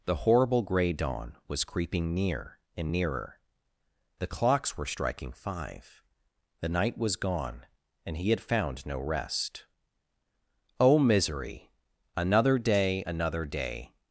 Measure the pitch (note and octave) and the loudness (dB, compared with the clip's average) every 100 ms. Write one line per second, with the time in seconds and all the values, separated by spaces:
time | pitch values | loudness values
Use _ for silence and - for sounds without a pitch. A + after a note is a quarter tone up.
0 | - E2 A2 A#2+ B2+ B2 G2+ F#2 F2+ D2+ | -2 0 4 6 6 2 2 2 2 0
1 | D2 A1+ A1+ - - D2 - - E2+ F2+ | -2 -4 -8 -14 -8 -6 -4 -4 -2 -2
2 | E2 F2 F#2+ C2+ - - _ - D#2+ F2 | 0 0 0 -2 -8 -18 _ -6 -2 0
3 | E2+ C2 G1+ - _ _ _ _ _ _ | 0 -2 -8 -16 _ _ _ _ _ _
4 | _ _ F#2 - A#2+ C3+ - - D2 - | _ _ -8 0 2 2 -2 -6 -8 -4
5 | B1+ - B1 - G#2 F2+ B1+ G1+ - - | -4 -4 -12 -10 -10 -8 -10 -12 -18 -20
6 | _ _ _ _ _ _ E2 F2 G#2+ - | _ _ _ _ _ _ -2 0 0 0
7 | A2+ - F#2+ E2+ B1+ A#1 - _ _ _ | -4 -2 -2 -2 -4 -8 -16 _ _ _
8 | - D#2+ F#2+ A2 - A#2 D#2 C2 - C2+ | -8 -2 0 0 0 -2 -2 -4 -6 -6
9 | C#2 D#2 - - - - - _ _ _ | -2 -4 -4 -8 -8 -12 -20 _ _ _
10 | _ _ _ _ _ _ _ _ B2+ D3+ | _ _ _ _ _ _ _ _ 6 6
11 | C3 G#2 F2 C#2+ C2 - - _ _ _ | 6 6 2 -4 -8 -12 -18 _ _ _
12 | _ - F2+ G#2 B2+ C3 A#2 G2+ F#2+ F#2+ | _ -4 4 4 4 2 4 2 2 0
13 | F#2 E2 E2 E2 D2+ D2 B1 A#1 A#1 _ | -4 -2 -2 -2 -4 -4 -6 -6 -12 _
14 | _ | _